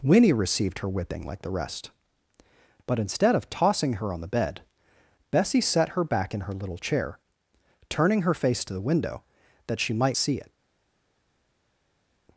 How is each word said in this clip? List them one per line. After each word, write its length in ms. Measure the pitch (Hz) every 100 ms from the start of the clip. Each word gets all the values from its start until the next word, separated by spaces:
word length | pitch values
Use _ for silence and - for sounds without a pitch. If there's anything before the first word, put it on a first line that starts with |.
Winnie 300 | 131 208 233
received 460 | 120 92 - 98 -
her 100 | 98
whipping 340 | 95 85 80
like 200 | 80 -
the 100 | -
rest; 380 | 92 69 - - _ _ _ _ _ _ _ _ _ -
but 100 | 117
instead 380 | 101 - 214
of 160 | 190 -
tossing 420 | - 185 202 143
her 180 | 104 104
on 100 | 85
the 60 | 85
bed, 340 | 120 82 - - _ _ _ _ _ _
Bessie 320 | 143 196 254
set 280 | - 165 160
her 140 | -
back 300 | 165 107 98
in 80 | 104
her 120 | 98
little 260 | 95 98 85
chair, 400 | - 143 71 - _ _ _ _ _ _ _
turning 360 | - 170 214
her 100 | 175
face 320 | 160 131 120
to 80 | -
the 80 | 95
window 420 | 107 160 - - _ _ _ _ -
that 120 | 113
she 140 | -
might 240 | 110 135 123
see 180 | -
it. 160 | 123 - _ _ _ _ _ _ _ _ _ _ _ _ _ _ _ _ _ _